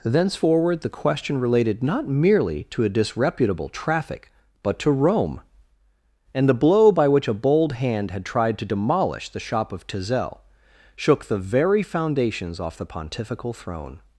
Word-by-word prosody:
Thenceforward 165 +4 +2
the - - -4
question 145 -2 -2
related 120 -3 +1
not 135 - -1
merely 140 - +2
to 120 - -3
a 105 - +2
disreputable 105 +1 -1
traffic, 160 0 -4 0.3
but 100 - -2
to 150 - +2
Rome; 135 - +1 0.9
and 135 +1 +2
the - - +7
blow 195 - +7
by 155 -7 +3
which 140 0 +3
a 115 - +1
bold 145 +8 +2
hand 115 -6 -3
had 95 -1 -9
tried 115 -3 0
to 115 - -7
demolish 105 -1 -1
the - - -10
shop 110 0 -4
of 95 -2 -11
Tezel, 110 +6 -4 0.6
shook - - +2
the 110 - -2
very 140 - +2
foundations 130 - -3
off 80 -2 -7
the - - -8
pontifical 105 +8 -8
throne. 90 -9 -12
125 Hz, 155 wpm, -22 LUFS, 105-155 Hz, 0.9 s, the